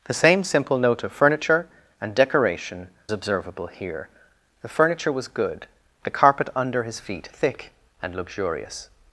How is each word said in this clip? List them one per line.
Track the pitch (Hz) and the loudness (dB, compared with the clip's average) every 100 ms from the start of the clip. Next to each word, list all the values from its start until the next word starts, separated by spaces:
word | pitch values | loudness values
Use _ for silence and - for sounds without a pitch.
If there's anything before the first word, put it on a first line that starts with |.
The | - | -8
same | 123 160 190 | 2 4 4
simple | 185 151 135 131 | 2 0 2 2
note | 123 120 | 2 2
of | 120 | -4
furniture | - 143 151 - 160 170 _ _ _ | 4 4 4 2 0 0 _ _ _
and | 107 | -4
decoration | 104 135 151 107 85 - 90 90 _ - | 2 4 4 2 0 -10 -12 -14 _ -8
observable | 107 101 98 87 - 87 | -6 -2 -4 -4 -10 -12
here. | - 92 78 - _ _ _ _ _ | -10 -10 -10 -12 _ _ _ _ _
The | - | -6
furniture | - 160 165 160 | 2 2 2 -4
was | 131 117 | -4 -6
good, | - 95 78 - _ _ _ | -4 -4 -4 -16 _ _ _
the | - | -10
carpet | - 143 139 156 131 | 6 6 6 -4 -4
under | 127 123 | -2 -4
his | 113 113 | -6 -10
feet | - 90 - | -10 -10 -10
thick | - 147 - - _ _ _ | -4 -4 -2 -18 _ _ _
and | 92 | -10
luxurious. | 90 90 - 95 76 - - - _ _ | -8 -8 -6 -4 -4 -8 -16 -18 _ _